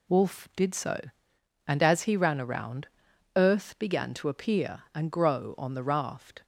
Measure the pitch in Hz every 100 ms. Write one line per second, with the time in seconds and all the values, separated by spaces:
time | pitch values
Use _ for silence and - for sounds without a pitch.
0 | _ 185 196 - - - 190 - - -
1 | - _ _ _ _ _ - 143 156 170
2 | - 208 175 143 123 123 113 127 - _
3 | _ _ _ 185 185 202 - - 214 160
4 | 123 123 147 135 - 208 135 - - 156
5 | 156 170 165 127 110 - 131 131 127 147
6 | 131 - - -